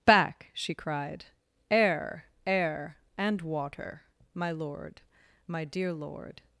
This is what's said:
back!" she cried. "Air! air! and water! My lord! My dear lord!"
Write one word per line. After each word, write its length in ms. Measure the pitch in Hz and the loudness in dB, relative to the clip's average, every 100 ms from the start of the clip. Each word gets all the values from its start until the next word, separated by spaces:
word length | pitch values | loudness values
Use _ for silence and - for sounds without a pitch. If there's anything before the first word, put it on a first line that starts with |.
back!" 460 | - 208 160 - - | 10 8 8 -4 -16
she 200 | - - | -10 -8
cried. 520 | 160 - 147 143 151 - _ _ _ _ | -6 -4 -4 -6 -10 -16 _ _ _ _
"Air! 560 | 220 208 151 - 156 - _ - | 4 6 2 -4 -10 -16 _ 0
air! 500 | 190 165 151 151 - _ - | 0 0 -2 -10 -16 _ -4
and 240 | 202 208 | -2 -2
water! 640 | 160 156 143 - - - _ _ _ | -2 -4 -4 -8 -12 -12 _ _ _
My 180 | 175 175 | -6 -4
lord! 500 | 160 151 143 156 - _ _ _ _ - | -4 -6 -8 -12 -16 _ _ _ _ -10
My 160 | 170 | -8
dear 280 | 156 180 185 | -6 -4 -4
lord!" 480 | 160 147 - - - _ _ | -6 -10 -12 -14 -18 _ _